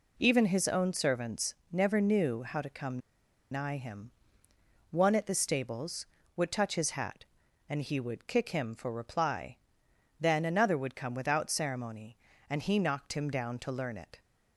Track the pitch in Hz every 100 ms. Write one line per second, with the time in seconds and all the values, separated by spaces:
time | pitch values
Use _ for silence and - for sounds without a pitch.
0 | _ _ 233 240 208 190 - 185 185 -
1 | 147 123 117 107 - - _ 175 196 208
2 | 202 214 151 113 123 156 143 - 139 127
3 | - _ _ _ _ 139 143 143 123 101
4 | 107 _ _ _ _ _ _ _ _ 160
5 | 196 214 - 190 - 143 123 117 160 -
6 | - _ _ - 175 - 202 - 151 -
7 | 113 - - _ _ _ _ 147 135 143
8 | 120 113 - 240 - 165 113 113 127 117
9 | 117 - 160 104 - - _ _ _ _
10 | _ _ 165 156 165 175 214 156 131 -
11 | 131 123 131 151 - - 151 127 117 107
12 | 110 - _ _ _ 147 180 208 165 135
13 | _ 147 147 131 120 123 - 131 127 104
14 | 80 - _ _ _